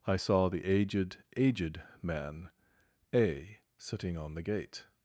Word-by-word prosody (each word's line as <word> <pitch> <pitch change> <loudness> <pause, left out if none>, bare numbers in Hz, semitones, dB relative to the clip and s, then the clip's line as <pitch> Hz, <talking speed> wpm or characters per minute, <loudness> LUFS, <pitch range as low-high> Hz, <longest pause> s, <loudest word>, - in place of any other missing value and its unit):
I 95 - +3
saw 95 -1 +4
the - - -3
aged 95 0 +2 0.2
aged 115 -11 +2 0.2
man, 80 +1 -5 0.6
A 105 - +2 0.2
sitting 85 -3 -5
on 75 -1 -9
the 85 - -7
gate. 105 +1 -5
95 Hz, 130 wpm, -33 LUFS, 80-100 Hz, 0.6 s, saw